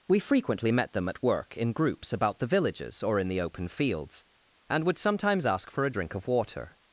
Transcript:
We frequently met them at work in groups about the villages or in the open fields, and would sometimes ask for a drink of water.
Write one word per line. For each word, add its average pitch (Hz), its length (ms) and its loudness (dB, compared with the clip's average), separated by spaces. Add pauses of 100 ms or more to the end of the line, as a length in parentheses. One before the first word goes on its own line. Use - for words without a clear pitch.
We 202 120 6
frequently 117 520 2
met 120 220 0
them 90 140 0
at - 160 -4
work 110 340 0
in 117 160 0
groups - 400 0
about 104 260 0
the 127 80 -2
villages 117 560 -2
or 104 160 2
in 92 80 2
the 92 140 0
open 87 260 -4
fields, 87 560 -4 (460)
and 156 140 0
would 175 140 0
sometimes 202 480 0
ask 95 240 0
for 139 160 -2
a 135 80 -2
drink 98 240 -4
of 95 120 -6
water. 113 520 -2 (140)